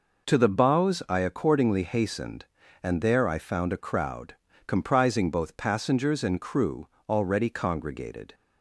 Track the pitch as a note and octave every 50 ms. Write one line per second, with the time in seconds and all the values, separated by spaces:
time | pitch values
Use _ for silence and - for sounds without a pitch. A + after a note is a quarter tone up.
0 | _ _ _ _ _ - D#3 B2+ A#2+ G#2+ F#2+ F#2+ B2+ C3+ D3 E3 F3+ G3 F3+ -
1 | - - F#2 F#2 F#2 F2+ - - - D#3+ D3+ C#3 B2+ A2+ G2+ F#2+ F2 - - A#2
2 | A2+ G2+ - - B1+ A1+ A1 - - _ _ _ - - - _ - F2+ F2+ E2
3 | D#2+ A2 A#2 C3 B2 F#2 D#2+ D#2+ - - G2+ F2 F2 F2+ F#2 - - - - F#2+
4 | D#2 C2+ B1+ A#1+ A#1+ - - _ _ _ _ _ _ - - F#2+ E2 - C#3 B2+
5 | B2+ B2+ G#2+ A#2+ F#2 E2 D#2+ E2+ D#2+ - _ - - A2+ G2+ A2 - - C3+ B2
6 | C3 D3 D3+ C#3+ - G2+ F2+ F2 - - - D3 A2+ D#2+ B1+ B1+ D#2+ _ _ _
7 | _ - G#2+ G#2+ G2+ F2+ G2 G#2 A#2 A#2 _ - - F#2 E2+ D2+ D2 D2+ C2 B1
8 | B1+ A1+ G#1+ A1+ G1+ - - _ _ _ _ _